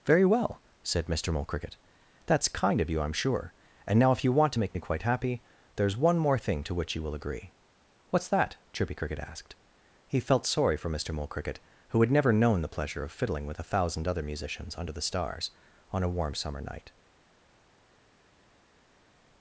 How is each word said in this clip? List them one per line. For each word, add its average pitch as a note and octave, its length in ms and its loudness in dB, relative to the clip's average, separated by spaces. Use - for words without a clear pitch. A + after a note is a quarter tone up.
"Very F3 220 6
well!" A3+ 380 2
said - 260 0
Mister E2 240 0
Mole D2 140 0
Cricket. - 320 -6
"That's D#3 220 2
kind F3 340 0
of D#2+ 80 0
you, D#2 120 0
I'm D2+ 120 -2
sure. A#2+ 400 -2
And G#2 140 4
now, C3 120 8
if B2 120 0
you B2+ 80 4
want D3 220 4
to A#2+ 60 0
make G#2+ 160 -2
me - 60 -4
quite - 240 -2
happy, B2 400 -2
there's G2+ 220 2
one E3 200 4
more C#3+ 220 2
thing D2+ 260 -2
to F2 100 -4
which E2+ 200 -2
you D#2+ 80 -4
will D2+ 120 -4
agree." D2 380 -8
"What's - 200 0
that?" - 280 0
Chirpy - 220 -2
Cricket - 240 -6
asked. - 360 -14
He C3+ 120 0
felt B2+ 280 2
sorry G2 300 2
for E2+ 120 -6
Mister D#2 220 -4
Mole D2+ 160 -4
Cricket, - 320 -6
who A#2 100 2
had A#2 120 6
never C#3 200 4
known A2 300 4
the D2+ 120 -6
pleasure C#2+ 300 -4
of C#2+ 80 -8
fiddling D2+ 340 -4
with D2 140 -8
a - 100 -10
thousand E2+ 380 -2
other F2 160 -2
musicians - 540 -8
under F2 160 -6
the E2 80 -8
stars - 500 -4
on F#2+ 100 0
a F2+ 140 0
warm D#2+ 180 -2
summer C#2+ 280 -6
night. - 320 -12